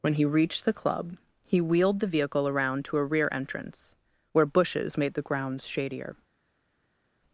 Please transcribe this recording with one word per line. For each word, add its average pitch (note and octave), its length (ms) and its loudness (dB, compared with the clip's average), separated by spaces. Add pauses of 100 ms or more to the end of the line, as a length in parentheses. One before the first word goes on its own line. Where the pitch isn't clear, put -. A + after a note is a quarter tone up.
When D#3 140 0
he D3 100 2
reached D#3 400 0
the A3+ 80 2
Club, - 440 -4 (280)
he F3+ 160 4
wheeled F3 380 4
the G#3 80 -2
vehicle C#3+ 400 0
around C#3 380 0
to - 120 -2
a C#3+ 80 2
rear D3+ 260 0
entrance - 640 -8 (360)
where D#3 140 6
bushes - 520 0
made C#3+ 180 -2
the D3 120 -4
grounds C3+ 400 -4
shadier. C3 520 -6 (1160)